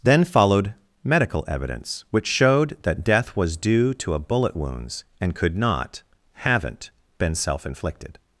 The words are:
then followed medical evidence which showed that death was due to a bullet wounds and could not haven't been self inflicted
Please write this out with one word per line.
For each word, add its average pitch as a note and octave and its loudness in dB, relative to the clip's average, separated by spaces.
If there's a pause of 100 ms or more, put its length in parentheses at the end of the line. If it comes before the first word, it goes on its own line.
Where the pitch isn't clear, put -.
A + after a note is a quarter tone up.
then D3 6
followed G2+ 4 (300)
medical C3 0
evidence C2 -8
which G#2+ 0
showed C#3 2
that D#2+ -2
death A2+ 2
was E2 0
due A#2 2
to - -6
a D2+ -2
bullet A#2+ -2
wounds B1+ -8 (160)
and F2+ -2
could E2+ 0
not G2 -4 (300)
haven't - -4 (260)
been D#2+ -2
self C#2+ -4
inflicted - -10 (240)